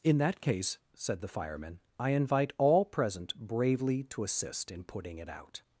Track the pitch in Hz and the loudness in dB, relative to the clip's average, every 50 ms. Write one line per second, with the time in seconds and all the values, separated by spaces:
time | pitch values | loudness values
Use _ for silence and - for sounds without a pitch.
0 | - 160 151 143 143 170 196 - - 147 107 92 92 - - _ _ _ _ - | 6 6 6 6 6 2 0 0 0 0 0 2 0 -4 -6 _ _ _ _ -8
1 | - - 107 85 95 95 - - 82 78 76 76 78 82 87 87 _ _ _ - | -4 -4 -4 -4 -4 -6 -6 -6 -4 -4 -6 -8 -8 -10 -12 -14 _ _ _ -4
2 | 123 135 139 143 143 131 139 135 143 139 - - 139 143 160 180 202 - - - | -2 0 2 2 2 2 2 2 2 0 0 4 6 6 6 6 4 2 0 0
3 | 127 107 92 92 87 - - - 113 101 113 117 123 131 131 123 131 131 131 131 | 0 0 -2 -6 -10 -10 -10 -12 -8 -4 -2 2 2 2 2 2 0 0 -2 -2
4 | 139 - - - 107 95 - - - - - - - - 92 85 92 - - 101 | -4 -6 -6 -6 -4 -4 -4 -4 -4 -6 -8 -8 -8 -8 -10 -12 -12 -8 -10 -8
5 | 85 90 82 82 82 80 76 80 73 - - - _ _ _ _ | -8 -8 -10 -10 -10 -10 -12 -12 -14 -16 -18 -20 _ _ _ _